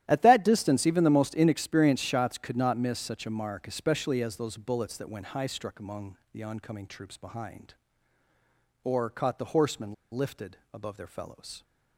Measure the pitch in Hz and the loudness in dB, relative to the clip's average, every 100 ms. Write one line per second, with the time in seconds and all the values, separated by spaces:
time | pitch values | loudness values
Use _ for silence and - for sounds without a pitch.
0 | - 143 226 254 196 226 - 131 165 170 | 2 6 8 8 6 4 4 2 2 4
1 | 160 143 139 - 165 139 - 160 156 127 | 6 6 4 4 4 4 0 4 4 4
2 | - 131 123 - - 120 127 117 123 117 | 0 0 0 -4 -6 0 0 0 -2 -4
3 | - 110 117 110 107 98 - - - 147 | -8 -8 -6 -6 -6 -8 -12 -4 0 0
4 | - 127 117 - 113 107 104 120 104 - | 0 -2 -2 -6 -10 -8 -6 -4 -4 -8
5 | - 104 92 139 135 - 101 - 101 104 | -12 -12 -8 -6 -6 -6 -10 -10 -12 -10
6 | 98 92 _ 110 107 110 - 107 95 - | -12 -16 _ -12 -10 -10 -10 -12 -12 -16
7 | 98 - 92 117 104 - - _ _ _ | -16 -16 -14 -10 -12 -14 -20 _ _ _
8 | _ _ _ _ _ _ _ _ 127 127 | _ _ _ _ _ _ _ _ -4 -2
9 | 113 - 135 - 120 160 151 - 107 104 | -2 -2 -4 -4 -2 2 2 0 -12 -12
10 | _ 120 139 - 95 87 _ 104 107 98 | _ -6 -6 -6 -14 -14 _ -12 -12 -12
11 | 87 - 87 - - - _ _ _ | -14 -12 -14 -14 -18 -18 _ _ _